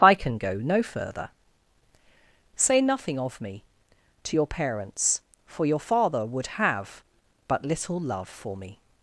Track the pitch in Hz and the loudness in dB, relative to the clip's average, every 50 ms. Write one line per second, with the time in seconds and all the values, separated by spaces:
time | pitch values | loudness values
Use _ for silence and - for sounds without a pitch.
0 | 180 190 196 - - 139 117 104 - 95 92 101 113 147 185 220 233 - - - | 10 8 8 6 0 -4 -4 -2 -2 -4 -4 -2 -2 0 0 0 0 -2 -6 -8
1 | - 101 - - - - _ _ _ _ _ _ _ _ _ _ _ _ _ _ | -8 -6 -6 -8 -10 -10 _ _ _ _ _ _ _ _ _ _ _ _ _ _
2 | _ _ _ _ _ _ _ _ _ _ _ - - - 262 262 269 269 269 262 | _ _ _ _ _ _ _ _ _ _ _ -2 2 4 4 4 4 4 0 0
3 | - - 143 131 127 131 - - - 101 98 107 _ _ _ _ _ _ _ _ | -2 -4 -4 -2 -4 -6 -6 -8 -10 -10 -10 -12 _ _ _ _ _ _ _ _
4 | _ _ _ _ _ - - 156 151 - - - 156 131 113 104 98 101 _ - | _ _ _ _ _ 0 2 2 2 0 -2 -4 -2 -2 -2 -4 -6 -8 _ -2
5 | - - - - _ _ _ _ _ - - - 165 143 151 147 - - 233 233 | 0 0 0 -2 _ _ _ _ _ -16 -4 0 2 2 2 0 0 2 2 4
6 | 226 180 160 120 107 113 123 131 127 - - - 220 185 120 101 98 - - - | 4 2 2 0 -2 -2 -4 -6 -6 -6 -2 0 0 2 2 0 -6 -10 -16 -20
7 | _ _ _ _ _ _ _ _ _ - 127 - - 143 160 - - - 175 175 | _ _ _ _ _ _ _ _ _ -2 -2 0 0 -4 -4 -4 -4 -6 -4 -4
8 | 175 127 104 95 92 - - - - 113 98 98 95 95 107 _ _ _ _ _ | -2 -4 -4 -4 -6 -10 -16 -12 -10 -10 -10 -10 -12 -14 -16 _ _ _ _ _